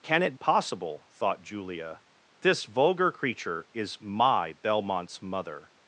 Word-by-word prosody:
"Can 160 +2 +4
it 140 - +1
possible," 75 - 0
thought - - -1
Julia, 90 -6 -10 0.4
"this - - +5
vulgar 185 -1 +4
creature 115 - -4
is 105 -5 -6
my 105 +3 +3
Belmont's 100 -4 -1
mother?" 95 -1 -8
100 Hz, 120 wpm, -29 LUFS, 90-120 Hz, 0.4 s, this